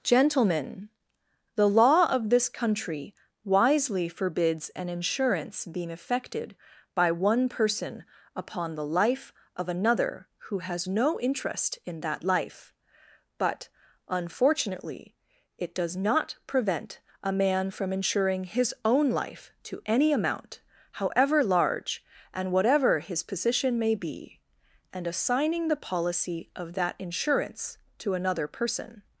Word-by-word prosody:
Gentlemen, 225 - +3 0.7
the 210 -2 +5
law 260 - +7
of 240 -4 -1
this 245 0 +6
country 205 - -3 0.3
wisely 200 - +3
forbids 165 -3 0
an 180 -1 -7
insurance 200 +6 0
being 170 -1 -6
effected 250 - -5 0.4
by 175 -2 +4
one 210 +9 +2
person 215 -4 -1 0.3
upon 170 -4 -6
the 150 -1 -5
life 215 - +1 0.2
of 180 0 -5
another 225 - 0 0.2
who 200 -3 -2
has 175 0 -1
no 235 - +1
interest 275 - -1
in 165 - -8
that 155 -2 -4
life; 185 0 -2 0.6
but, - - -2 0.4
unfortunately, 185 - -1 0.5
it - - -6
does 175 -1 0
not 215 +11 0
prevent 210 - -1 0.2
a 195 - -2
man 190 0 +1
from 190 0 -4
insuring 190 -1 0
his 240 +5 +1
own 260 +5 +4
life - - -5
to - - -10
any 270 +8 +3
amount, 295 - -2 0.3
however 285 +3 +3
large, 185 -6 0 0.3
and 185 0 -4
whatever 245 +9 +4
his 175 -4 -1
position 235 +8 0
may 225 -1 +2
be, 175 -8 -8 0.5
and 185 -1 -8
assigning 285 - +1
the 310 -2 -1
policy 175 -1 0
of 175 -1 -8
that 180 -1 -1
insurance 190 +11 -2 0.2
to 200 -4 -2
another 180 -4 -1
person. 230 +1 -3
195 Hz, 125 wpm, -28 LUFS, 180-245 Hz, 0.7 s, law